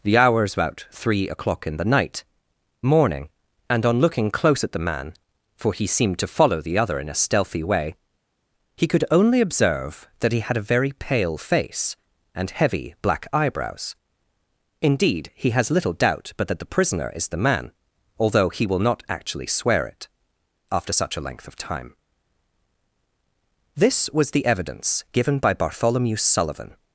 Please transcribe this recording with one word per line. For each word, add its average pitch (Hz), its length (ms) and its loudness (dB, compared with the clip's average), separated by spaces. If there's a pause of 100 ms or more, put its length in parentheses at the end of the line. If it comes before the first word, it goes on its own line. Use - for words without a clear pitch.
The 104 140 4
hour 117 260 6
is 98 100 -2
about - 380 -2
three 101 380 0
o'clock - 380 -4
in 78 100 -6
the 85 80 -2
night 113 380 0 (580)
(morning,) 117 480 2 (400)
and 117 160 2
on 120 140 4
looking 123 320 2
close - 320 2
at - 80 -6
the - 80 -4
man, 78 340 -4 (440)
for 107 160 0
he 104 140 -2
seemed 95 320 0
to 95 80 -2
follow 104 340 2
the 82 160 -2
other 92 220 0
in 71 100 -8
a 73 60 -8
stealthy 95 480 0
way, 85 320 -2 (800)
he 160 120 0
could 165 220 2
only 226 300 4
observe 80 680 0 (120)
that 113 140 0
he 117 80 0
had 120 160 -4
a 107 40 0
very 123 300 0
pale 92 460 -2
face, - 580 -4 (400)
and 92 160 -4
heavy 78 500 -2
black - 320 -2
eyebrows; 73 600 -4 (880)
indeed 139 540 2
he 127 160 -2
has 123 200 0
little 151 220 0
doubt - 440 -2
but - 120 -4
that 92 100 -4
the - 60 -12
prisoner 82 500 -2
is - 140 -8
the 80 80 -6
man, 95 340 0 (480)
although 104 300 4
he - 180 -2
will 92 140 0
not 113 280 0
actually 73 380 -8
swear 87 400 0
it - 220 -16 (640)
after 87 220 -2
such - 240 -2
a 80 60 -6
length 65 260 -10
of - 80 -18
time. 62 380 -10 (1800)
This 214 360 2
was 147 200 0
the 143 140 0
evidence 87 680 -2
given 139 260 2
by 101 160 2
Bartholomew 117 640 0
Sullivan. 76 580 -2 (200)